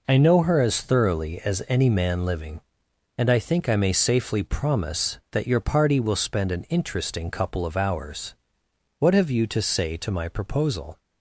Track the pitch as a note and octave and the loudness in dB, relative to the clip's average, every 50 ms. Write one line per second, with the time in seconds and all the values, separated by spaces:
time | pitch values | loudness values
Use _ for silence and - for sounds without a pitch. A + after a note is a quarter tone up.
0 | _ - C3+ C3 C#3+ D#3+ F3 F3+ D#3+ F3 F3 D3+ B2+ A2+ - - - - B2+ B2+ | _ 4 4 6 6 8 6 6 4 4 2 4 4 2 0 -2 -2 2 2 4
1 | A2+ G2 E2+ D#2+ D#2 D#2 E2 - - G#2 G2 F#2 - - B2+ B2+ C3+ B2 A2 F#2+ | 4 2 2 0 -2 -6 -6 -4 -4 -4 -4 -4 -2 0 2 4 4 4 4 2
2 | F2+ F2+ F2 F2 F2+ F2+ F2+ D#2 D2+ D#2 D#2 E2 _ _ _ _ _ _ _ _ | 2 0 0 0 0 -2 -2 -4 -6 -10 -12 -14 _ _ _ _ _ _ _ _
3 | _ _ _ - B2 A#2 B2 A#2+ - - E3+ F3 - - A2 G2+ G2+ F#2+ F#2 - | _ _ _ -2 2 2 2 2 2 0 -2 0 0 0 0 2 2 2 2 0
4 | - - A#2+ B2+ - - - G#2 F#2+ _ - - - D3 C#3+ A2 E2 D2 F2+ - | 2 2 0 0 0 0 -2 -2 -2 _ -4 -2 0 0 0 0 -2 -4 -6 -6
5 | - - - - _ _ - G#2+ - - B2 A#2 - - - D3+ D3+ D3 C#3+ C3+ | -6 -6 -8 -12 _ _ -6 -4 -2 0 0 0 0 0 2 2 2 4 2 2
6 | A2+ A2 G#2 - - - - G#2+ G2 F#2+ F2+ F2 - _ E3 F3 E3+ - - F2+ | 2 0 -2 -2 -2 -4 -2 -2 -2 -2 -2 -4 -4 _ -2 -2 -2 -2 -6 -6
7 | - - - F2 E2 E2+ - - F#2+ - - F#2 F2 E2 D#2 F#2 G2 G2 F2+ D#2 | -6 -6 -8 -6 -8 -6 -4 -4 -6 -4 -2 -4 -4 -2 -2 -2 -2 -2 -2 -4
8 | C2+ D2 D#2 - - - - _ _ _ _ _ _ _ _ _ _ _ _ _ | -6 -10 -12 -14 -14 -14 -18 _ _ _ _ _ _ _ _ _ _ _ _ _
9 | D3 E3+ F#3 G3+ F#3 D3 B2+ A#2 A2+ G#2+ - A2+ G#2 - - - F2 D#2+ E2 E2+ | 2 2 4 2 0 2 0 0 0 0 -2 -4 -2 -2 -2 -2 -2 -4 -4 -6
10 | - - G2 F2 E2 E2+ _ - F#2+ - - C3+ D#3 D3+ A2+ F2 C#2+ - E2 _ | -4 -4 -4 -4 -4 -4 _ -8 -6 -4 -2 -2 -2 -2 -2 -4 -8 -12 -16 _
11 | _ _ _ _ | _ _ _ _